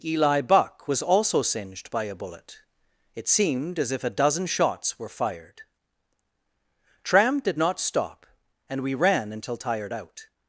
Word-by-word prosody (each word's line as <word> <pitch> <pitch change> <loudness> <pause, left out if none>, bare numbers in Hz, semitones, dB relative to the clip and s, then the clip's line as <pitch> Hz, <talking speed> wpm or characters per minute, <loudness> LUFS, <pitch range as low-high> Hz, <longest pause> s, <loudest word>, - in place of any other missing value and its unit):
Eli 155 -3 +2
Buck 195 0 +2
was 140 -3 +1
also 205 +4 +3
singed 95 -4 -3
by 110 - -3
a 100 -2 -8
bullet. - - -14 0.5
It - - -12
seemed 170 -3 +3
as 140 -5 -1
if 130 - -4
a 125 - -1
dozen 150 +8 +1
shots - - 0
were - - -10
fired. 445 - -7 1.4
Tram 230 +10 +4
did 195 - -3
not 170 +3 0
stop, - - -1 0.4
and 135 0 -5
we 135 0 -3
ran 140 - +2
until 110 +2 -8
tired 110 -5 -5
out. 440 0 -11
145 Hz, 155 wpm, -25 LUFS, 125-185 Hz, 1.4 s, Tram